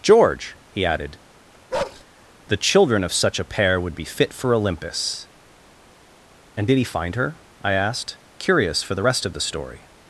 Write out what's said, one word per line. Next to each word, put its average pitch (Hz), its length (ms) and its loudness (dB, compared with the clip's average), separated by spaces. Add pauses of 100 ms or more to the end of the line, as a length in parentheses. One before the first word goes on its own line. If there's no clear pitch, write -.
George!" 175 560 4 (140)
he 98 120 -2
added, 76 360 -2 (1300)
"the 107 100 0
children 123 460 4
of 85 80 -4
such - 280 0
a 92 60 -4
pair 92 360 2
would 85 140 -6
be 82 100 -8
fit - 260 -2
for 123 220 -2
Olympus!" 90 760 -4 (1300)
"And 104 120 -2
did 131 120 4
he 131 60 2
find 87 320 -4
her?" 139 240 -4 (220)
I 101 120 0
asked, 98 440 -2 (220)
curious 120 440 0
for - 120 -4
the 98 100 -2
rest 123 220 0
of 90 80 -4
the 78 80 -8
story. 65 460 -8 (240)